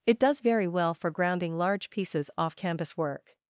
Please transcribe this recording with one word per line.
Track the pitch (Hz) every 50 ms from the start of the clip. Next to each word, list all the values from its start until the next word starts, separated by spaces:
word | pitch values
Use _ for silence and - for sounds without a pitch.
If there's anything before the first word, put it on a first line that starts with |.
| _
It | - 233 -
does | 262 269 294 -
very | - 233 233 220 196
well | 175 170 180 170 165 165
for | _ - 170
grounding | 156 - 180 180 180 175 175 165 165
large | 165 175 185 202 196 - -
pieces | - 214 190 - - 156 147 - _
off | - 165 165 -
canvas | - - 180 170 160 165 - - -
work. | 160 143 139 135 _ _ _ _ _